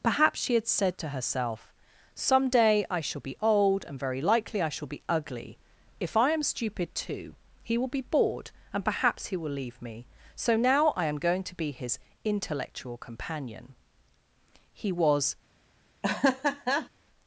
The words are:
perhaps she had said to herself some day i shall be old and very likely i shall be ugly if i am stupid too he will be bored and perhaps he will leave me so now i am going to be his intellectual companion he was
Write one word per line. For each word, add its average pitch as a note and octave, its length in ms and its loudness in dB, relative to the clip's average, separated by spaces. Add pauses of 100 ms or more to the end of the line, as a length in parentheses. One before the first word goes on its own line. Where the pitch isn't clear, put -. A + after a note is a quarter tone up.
perhaps C4 360 2
she - 160 0
had A3+ 120 0
said F#3 300 0
to D3+ 120 -6
herself B2 600 -4 (440)
some C4 340 2
day A3 400 4
i F3 120 -2
shall D3 200 -6
be - 180 -8
old G3+ 460 4
and C#3 140 -10
very C3 200 -2
likely G#3+ 400 0
i D#3+ 100 0
shall - 180 -8
be C#3+ 200 -10
ugly D3+ 520 -4 (400)
if F3+ 180 -2
i B3+ 140 6
am D#4+ 100 0
stupid - 540 -4
too F#2 400 -6 (260)
he A#3 160 -2
will B3 100 0
be C4+ 140 -2
bored D#3+ 480 2 (240)
and G3+ 100 -2
perhaps - 440 0
he F#3+ 100 -4
will D#3+ 140 -4
leave C3+ 280 -6
me A#2 280 -10 (280)
so A3+ 220 2
now C4+ 380 4
i F3+ 100 0
am D3+ 140 0
going F3+ 240 2
to - 120 -12
be D3+ 140 -2
his C3+ 300 -6 (240)
intellectual C#3+ 760 -4
companion A#2 760 -8 (1000)
he - 180 -4
was D3+ 440 2 (1900)